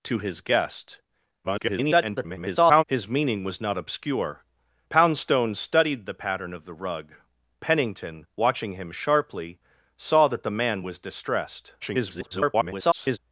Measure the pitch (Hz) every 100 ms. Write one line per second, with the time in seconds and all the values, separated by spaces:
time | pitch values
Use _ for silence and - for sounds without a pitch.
0 | - 117 107 87 - 117 78 - - -
1 | _ _ _ _ 92 101 113 98 147 170
2 | 110 101 82 92 90 90 170 151 156 131
3 | 101 135 147 104 95 92 107 92 82 -
4 | 147 127 80 71 _ _ _ _ _ 156
5 | 170 151 - 135 117 101 - 160 160 131
6 | 98 95 101 92 90 87 80 82 95 80
7 | 76 - _ _ _ _ - 160 120 95
8 | 87 80 85 - 117 127 107 92 87 82
9 | - 147 143 95 85 87 _ _ _ _
10 | - 156 147 120 113 104 120 101 92 87
11 | 98 - - 113 78 - - _ - 110
12 | 98 170 - 190 147 - 170 - 170 -
13 | - 117 _